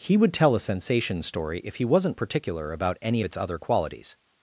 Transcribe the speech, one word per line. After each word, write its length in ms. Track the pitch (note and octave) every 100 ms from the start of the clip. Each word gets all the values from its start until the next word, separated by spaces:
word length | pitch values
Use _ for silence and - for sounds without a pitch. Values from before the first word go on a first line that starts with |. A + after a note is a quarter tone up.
He 140 | - G#3
would 160 | G#3+
tell 220 | - D#3
a 40 | A2
sensation 600 | - F#2+ - A#2+ - F2+
story 400 | - E2+ D#2 E2+
if 120 | G2+
he 100 | -
wasn't 320 | A#2+ E3+ F3+ -
particular 540 | A#2+ D#3 - E2 D2+
about 260 | D#2+ F#2 F2
any 180 | A2+ A#2
its 140 | F#2 F2
other 220 | F#2+ E2+
qualities. 560 | - A2+ D2+ A1 - - _ _